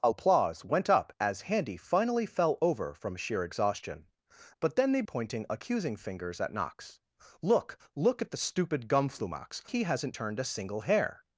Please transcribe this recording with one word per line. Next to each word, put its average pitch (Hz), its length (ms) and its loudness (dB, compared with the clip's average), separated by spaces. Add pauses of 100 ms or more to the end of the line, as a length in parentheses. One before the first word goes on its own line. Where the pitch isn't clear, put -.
A 120 60 6
applause 113 560 2
went 180 260 0
up 151 300 4
as 101 220 0
Handy 160 340 -2
finally 233 500 0
fell 165 340 2
over 104 340 0
from 95 200 -6
sheer 92 300 -2
exhaustion, 101 640 -2 (520)
but 160 140 0
then 269 160 4
they 269 120 2
pointing 117 480 -4
accusing 151 480 -4
fingers 87 420 -8
at - 140 -2
Nox. - 440 -6 (440)
"Look! 196 360 2 (160)
Look 226 280 0
at - 80 -4
the - 80 -6
stupid 151 500 -2
Gumflumox, 117 760 -2
he 240 200 -2
hasn't 143 320 -2
turned 107 260 -4
a 131 40 -2
single 104 380 -6
hair." 160 420 0 (140)